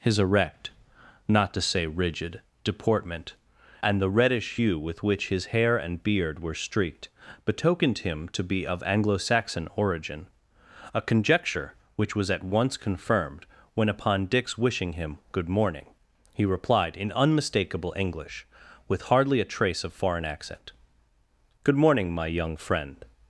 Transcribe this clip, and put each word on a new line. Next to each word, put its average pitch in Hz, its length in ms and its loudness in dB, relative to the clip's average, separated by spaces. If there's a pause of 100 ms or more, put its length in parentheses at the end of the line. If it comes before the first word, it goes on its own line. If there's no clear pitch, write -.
His 110 160 4
erect, 95 540 2 (560)
not 104 260 4
to 95 80 -2
say 87 240 0
rigid 85 560 -4 (220)
deportment, 92 720 -2 (480)
and 101 180 2
the 95 80 4
reddish 117 480 2
hue 104 240 2
with 82 240 -6
which 101 240 0
his 95 300 -2
hair 117 240 2
and 85 260 -6
beard 87 360 0
were 80 140 -6
streaked, - 540 -4 (380)
betokened 156 540 0
him 80 300 -6
to - 140 -4
be 90 240 -2
of 87 160 -4
Anglo 104 320 2
Saxon 95 580 -2
origin, 82 540 -2 (680)
a 113 60 2
conjecture 110 760 0 (200)
which 107 180 -2
was 101 160 0
at 90 140 -2
once 110 320 2
confirmed 90 720 -2 (280)
when 110 140 2
upon 98 380 0
Dick's 123 320 -2
wishing 110 340 -2
him 80 280 -8 (120)
"good 87 160 -2
morning," 90 380 0 (480)
he 107 100 0
replied 92 540 2
in 101 160 -4
unmistakable 110 840 0
English, 85 500 -4 (440)
with 95 140 0
hardly 135 360 4
a 95 120 -2
trace 92 300 0
of 87 120 -10
foreign 85 320 -2
accent, - 480 -10 (880)
"Good 139 140 4
morning, 131 340 4
my 82 140 -2
young 82 320 -2
friend." 71 480 -4 (240)